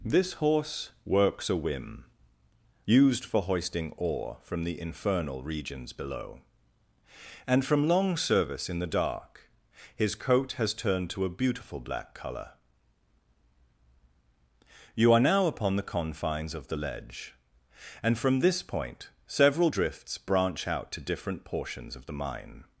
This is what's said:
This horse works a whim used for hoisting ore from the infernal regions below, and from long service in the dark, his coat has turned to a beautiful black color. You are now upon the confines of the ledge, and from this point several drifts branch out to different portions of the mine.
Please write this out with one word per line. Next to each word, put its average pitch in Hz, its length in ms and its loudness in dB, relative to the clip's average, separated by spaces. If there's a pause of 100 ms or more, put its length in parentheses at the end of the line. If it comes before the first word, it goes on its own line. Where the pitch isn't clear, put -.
This 175 300 2
horse 151 560 0 (160)
works 95 420 4
a 101 80 2
whim 65 500 -4 (800)
used 131 380 6
for 101 200 0
hoisting 87 540 -2
ore 64 440 -4
from 85 220 -4
the 85 180 -4
infernal 82 640 -2
regions 69 500 -8
below, 60 460 -8 (1040)
and 131 180 4
from 147 240 2
long 180 300 2
service 78 500 2
in 87 120 -4
the 87 80 -2
dark, 80 640 -4 (440)
his 107 200 0
coat 131 380 0
has 110 200 -2
turned 92 380 -2
to 95 120 -2
a 95 60 0
beautiful 110 500 -4
black 62 360 -8
color. 58 340 -10 (2500)
You 117 180 8
are 117 60 8
now 185 260 4
upon 104 300 0
the 98 80 0
confines 80 720 -4
of 76 140 -10
the 82 60 -2
ledge, 62 640 -8 (680)
and 113 160 2
from 131 220 2
this 175 240 2
point - 460 -6 (180)
several 147 420 4
drifts 90 520 0
branch 92 500 0
out 78 240 -4
to - 80 -10
different 87 440 -6
portions 65 520 -8
of 60 80 -16
the 73 140 -8
mine. 55 480 -8 (140)